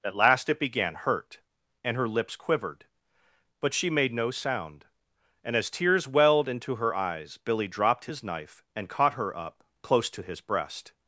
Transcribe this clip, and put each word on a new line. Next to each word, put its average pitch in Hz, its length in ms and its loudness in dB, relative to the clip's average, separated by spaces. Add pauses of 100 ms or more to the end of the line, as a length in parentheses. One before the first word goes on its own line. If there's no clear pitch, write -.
At 98 120 -8
last 120 340 4
it 151 100 0
began 113 360 -2
hurt, - 440 -4 (440)
and 120 120 -2
her 127 120 0
lips 110 280 -2
quivered. 101 500 -4 (720)
But 143 140 0
she - 160 -2
made 139 240 2
no 117 180 0
sound, 90 540 -6 (580)
and 120 120 -2
as 110 140 2
tears 180 380 2
welled 147 420 4
into 123 280 -4
her 113 180 0
eyes 85 420 -4
Billy 110 300 -2
dropped 101 380 0
his 151 180 -10
knife 82 400 -10 (120)
and 104 140 -8
caught 143 260 2
her 107 200 -6
up 82 280 -12 (180)
close 120 300 2
to - 100 -14
his 90 200 -12
breast. - 520 -6 (160)